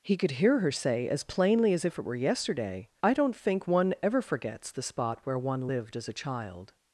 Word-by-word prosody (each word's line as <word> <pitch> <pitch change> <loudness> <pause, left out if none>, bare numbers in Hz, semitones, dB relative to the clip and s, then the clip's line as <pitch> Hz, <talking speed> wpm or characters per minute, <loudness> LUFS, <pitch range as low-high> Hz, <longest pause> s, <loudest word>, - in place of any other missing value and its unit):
He 200 -1 +1
could 185 +1 +1
hear 220 - +5
her 155 -7 +1
say 120 -2 -1
as 145 - -2
plainly 210 +2 +4
as 175 0 0
if 175 - -2
it - - -7
were 120 - -4
yesterday, 115 - -2
"I - - +6
don't 275 -4 +2
think 195 -3 -1
one 180 +1 +4
ever 210 +9 +2
forgets 115 - -6
the 130 - -7
spot 120 -2 -3
where 135 -2 -2
one 130 0 -3
lived 120 -4 -4
as 115 -1 -7
a 110 - -7
child." 110 - -8
135 Hz, 225 wpm, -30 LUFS, 120-190 Hz, -, I